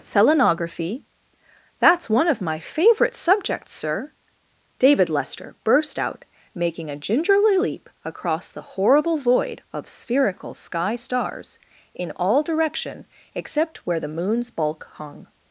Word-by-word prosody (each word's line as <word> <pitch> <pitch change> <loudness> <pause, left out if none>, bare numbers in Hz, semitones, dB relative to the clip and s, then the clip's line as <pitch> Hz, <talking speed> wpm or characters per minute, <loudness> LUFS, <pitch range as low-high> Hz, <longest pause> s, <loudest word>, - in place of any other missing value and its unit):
"Selenography 175 - +2 0.8
that's 345 -5 +5
one 240 +10 +3
of 290 -11 +1
my 160 -3 -3
favorite 460 - +3
subjects, 385 +4 +1
sir!" 295 +3 -1 0.6
David 275 +3 +5
Lester - - -4
burst 300 0 +3
out, - - -4 0.3
making 170 -3 -4
a - - -6
gingerly 385 - +3
leap 380 - -2 0.2
across 165 0 -4
the - - -11
horrible 295 +11 +2
void 250 -3 0
of - - -7
spherical 245 -6 -1
sky 175 +6 -2
stars 245 +1 -3 0.4
in 175 -3 -5
all 210 +12 +2
direction 320 0 -2 0.3
except 320 +1 -2
where 170 -2 0
the 150 - -6
Moon's 210 +10 -2
bulk 155 -3 -3
hung. 150 -1 -13
245 Hz, 130 wpm, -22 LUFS, -, 0.8 s, that's